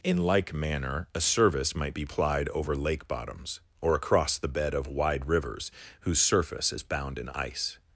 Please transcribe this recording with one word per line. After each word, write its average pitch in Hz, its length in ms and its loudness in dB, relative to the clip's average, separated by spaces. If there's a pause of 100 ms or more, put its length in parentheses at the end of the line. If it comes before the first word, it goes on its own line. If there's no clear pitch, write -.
In 90 140 2
like 92 340 4
manner 76 600 -2
a - 80 -2
service 80 540 4
might 73 180 -2
be 73 120 -4
plied 73 440 0
over 76 260 -2
lake 76 320 -2
bottoms, - 520 -8 (220)
or 80 120 4
across 78 460 2
the - 80 -4
bed 71 260 0
of 69 140 -2
wide 69 400 0
rivers 73 420 0 (320)
whose 85 180 0
surface - 540 2
is - 80 -8
bound 69 380 -6
in 62 100 -8
ice. 65 480 -6 (180)